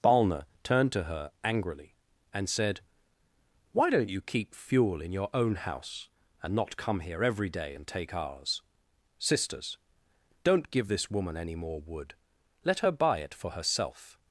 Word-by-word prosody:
Balna 100 - +6 0.2
turned 130 +1 +5
to 100 - +1
her, 80 -3 -7
angrily, 95 -9 -2 0.4
and 100 -2 -2
said, 105 -4 +1 0.9
"Why - - +5
don't 105 - +4
you 95 0 -4
keep 110 -2 -3
fuel 110 - +3
in 85 +3 -7
your 95 +1 -2
own 115 -4 +3
house, - - -7 0.3
and - - -3
not - - 0
come 105 -5 -1
here 85 +5 -4
every 105 -5 +2
day 70 -4 -6
and 75 +1 -14
take - - -6
ours? 70 0 -2 0.6
Sisters, - - +1 0.7
don't 180 -3 +5
give 125 -6 +1
this 105 - +1
woman 95 -6 -3
any 85 0 -6
more 80 -2 -6
wood; 80 +2 -11 0.5
let 185 +2 +3
her 190 - +6
buy 160 - +4
it 75 -2 -9
for - - -7
herself." - - -1
100 Hz, 165 wpm, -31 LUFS, 80-120 Hz, 0.9 s, Balna